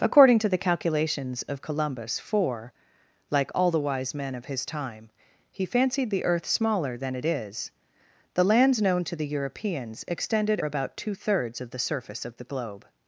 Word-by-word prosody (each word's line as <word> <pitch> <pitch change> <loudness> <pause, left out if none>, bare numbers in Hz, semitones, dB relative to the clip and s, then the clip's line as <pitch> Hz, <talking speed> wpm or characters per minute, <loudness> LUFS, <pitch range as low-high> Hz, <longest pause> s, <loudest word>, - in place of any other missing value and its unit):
According 265 -6 +9
to 215 -1 +1
the 185 - +2
calculations 155 -8 0
of 140 -1 -6
Columbus, 145 -7 -2
for, 125 - -1 0.6
like 140 -2 +1
all 180 0 +4
the 165 -2 +2
wise 135 -2 -2
men 140 -2 -4
of 125 -1 -8
his 135 -1 -3
time, 120 -8 -7 0.4
he 190 - -3
fancied 255 +3 +2
the 195 -3 -1
earth 175 -1 +1
smaller 195 - +1
than 130 0 -4
it 125 - -6
is, 120 -10 -2 0.6
the 180 - +4
lands 235 +4 +5
known 180 -3 +3
to 170 - -5
the 155 -2 -3
Europeans 140 - -4
extended 215 +4 0
about 145 -3 -3
two 210 -2 -4
thirds 130 - -1
of 125 -2 -9
the 130 - -7
surface 120 -6 -3
of 120 0 -10
the 125 - -9
globe. 120 -6 -7
150 Hz, 180 wpm, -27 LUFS, 130-190 Hz, 0.6 s, According